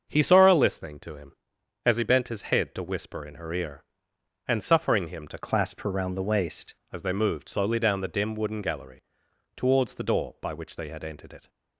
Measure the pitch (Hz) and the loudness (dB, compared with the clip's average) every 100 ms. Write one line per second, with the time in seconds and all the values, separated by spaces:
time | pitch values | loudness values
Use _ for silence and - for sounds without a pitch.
0 | _ 151 143 185 190 175 117 - 80 73 | _ 0 6 8 10 8 4 2 -12 -10
1 | 85 73 73 _ _ _ _ _ 123 113 | -12 -12 -14 _ _ _ _ _ 0 2
2 | 113 127 123 113 - 120 85 - 87 92 | 2 2 0 -8 -2 0 0 -6 -6 -6
3 | - 80 76 71 82 87 80 71 _ _ | -6 -10 -10 -10 -4 -4 -4 -8 _ _
4 | _ _ _ _ - 117 - 165 - 110 | _ _ _ _ -4 -2 4 2 4 0
5 | 82 85 76 90 - 107 95 - 104 95 | 0 -8 -10 -10 -2 0 0 -2 -4 -2
6 | 92 92 98 107 87 - - - _ 90 | -2 -2 0 0 0 -4 -8 -10 _ -6
7 | 92 95 107 78 - - 101 113 113 98 | -2 0 0 -2 -4 -2 0 2 2 0
8 | 92 101 107 107 107 107 90 73 67 64 | -2 -2 -2 -2 -4 -2 -4 -6 -10 -20
9 | _ _ _ _ _ - 127 135 123 - | _ _ _ _ _ -2 2 2 0 -4
10 | 110 101 69 - 87 78 82 - 78 76 | 0 0 0 -6 -8 -6 -8 -8 -8 -8
11 | 80 73 78 78 _ _ _ | -8 -10 -14 -16 _ _ _